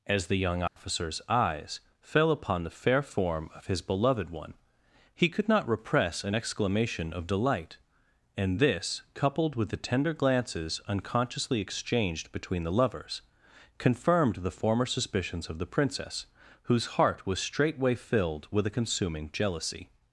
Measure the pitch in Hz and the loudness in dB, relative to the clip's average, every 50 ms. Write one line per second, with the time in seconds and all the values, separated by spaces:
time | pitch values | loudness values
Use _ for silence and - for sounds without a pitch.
0 | _ - 101 101 87 - 101 95 92 90 87 87 87 85 _ - - - - - | _ 0 0 0 2 0 0 0 2 0 0 0 -2 -2 _ -6 -8 -8 -6 -4
1 | 87 80 76 - - - 110 123 113 87 78 76 80 - - - _ _ _ _ | -4 -6 -6 -10 -4 0 0 2 2 0 -2 -4 -8 -12 -14 -14 _ _ _ _
2 | _ - - 156 156 165 151 143 - - 95 87 85 82 - - - 120 127 139 | _ 2 4 4 4 4 2 0 0 -2 -2 0 -2 -6 -8 0 2 4 4 4
3 | 143 - - - 92 87 82 80 80 80 - - - - 98 82 - - 98 95 | 2 0 -2 0 0 0 0 -2 -6 -8 -14 -14 -4 -4 -4 -4 -2 -2 0 2
4 | 110 131 131 110 90 80 82 78 78 - - _ _ _ _ _ _ _ _ - | 2 2 2 0 -4 -6 -8 -10 -10 -12 -16 _ _ _ _ _ _ _ _ -20
5 | _ _ _ - 180 160 - - 208 - 220 202 143 117 113 - - - - 143 | _ _ _ 0 0 2 2 0 2 4 4 4 4 2 -2 -2 0 2 2 2
6 | 101 85 - - - 101 101 117 - - - - 107 92 98 107 117 117 - - | 2 2 -2 -4 -4 -2 -2 -2 -2 -4 -2 0 0 2 2 2 0 0 -2 -4
7 | 85 80 82 90 85 85 98 95 113 135 131 92 80 - - _ _ _ _ _ | -6 -4 -4 -6 -2 0 0 2 2 2 0 -2 -4 -10 -18 _ _ _ _ _
8 | _ _ _ _ _ _ _ - 98 95 92 95 135 143 98 82 - - - - | _ _ _ _ _ _ _ 0 0 2 4 4 4 2 2 0 -4 -6 -8 -10
9 | - _ _ - - 139 - - 160 160 135 117 107 - - - - - 127 127 | -12 _ _ 0 0 0 2 0 -2 0 0 -2 -2 -2 -2 -6 -2 0 0 2
10 | 143 165 156 - 139 135 131 127 120 - - 87 80 80 - - - - 101 98 | 2 0 0 2 2 2 4 2 0 -2 -6 -6 -4 -4 -6 -8 -4 -4 -4 -4
11 | - - - 120 123 123 - 143 - - 135 110 92 - - - - - 120 120 | -4 -2 -2 -2 -2 0 -4 -8 -4 -2 -2 -2 -2 -4 -8 -10 -4 -2 0 0
12 | 107 90 82 80 - - - - - - 95 87 82 82 90 113 131 117 - 78 | 0 0 -2 -6 -10 -8 -10 -10 -4 -2 -2 -2 -2 0 2 2 2 0 -2 -8
13 | - - - - _ _ _ _ _ - - - - _ _ _ - 131 120 - | -12 -12 -12 -14 _ _ _ _ _ -20 -20 -20 -20 _ _ _ 2 2 2 4
14 | - 170 175 175 156 117 95 101 87 92 - - - 110 110 120 123 123 - 127 | 2 2 4 4 4 2 2 0 -4 -4 -4 0 0 2 2 2 0 0 -2 -4
15 | 117 - - 98 87 - - 85 78 - 82 78 87 - - - 147 127 - - | -4 0 -2 -2 -2 -2 -6 -6 -6 -6 -6 -6 -6 -2 0 0 0 0 -2 -6
16 | - - - - - _ _ _ - - - _ _ - 120 117 - - - - | -10 -8 -10 -12 -12 _ _ _ -20 -20 -20 _ _ 2 2 2 2 0 2 4
17 | 160 110 87 - - 95 95 - - - - - 143 160 156 127 131 127 123 110 | 4 4 4 0 -2 -2 -2 -2 -2 -4 0 2 2 2 2 2 2 2 2 0
18 | - - - 110 92 82 78 78 - - - 104 98 104 - 123 117 - - - | -2 0 2 2 2 2 -2 -4 -8 0 0 0 0 2 0 -2 -2 -2 0 0
19 | 104 87 80 76 78 80 - - 104 101 87 80 - - - - 92 - _ _ | 0 -2 -2 -4 -8 -8 -4 -2 -2 -2 -2 -4 -6 -8 -8 -8 -14 -16 _ _
20 | _ _ | _ _